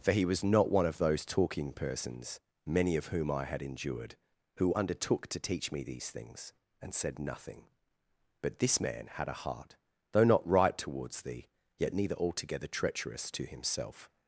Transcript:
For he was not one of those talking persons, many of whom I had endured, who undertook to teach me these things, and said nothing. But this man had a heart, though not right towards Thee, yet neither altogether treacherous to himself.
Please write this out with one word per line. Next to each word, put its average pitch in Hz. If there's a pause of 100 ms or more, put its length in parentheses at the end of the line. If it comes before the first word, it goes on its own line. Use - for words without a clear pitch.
For 95
he 98
was 90
not 104
one 92
of 80
those 78
talking 78
persons, 64 (260)
many 87
of 73
whom 80
I 69
had 71
endured, 65 (420)
who 90
undertook 95
to -
teach -
me 71
these 62
things, - (280)
and -
said 69
nothing. 65 (760)
But -
this 127
man 57
had 69
a -
heart, 62 (380)
though 110
not 117
right 92
towards 65
Thee, 60 (300)
yet -
neither 95
altogether 76
treacherous -
to 67
himself. - (180)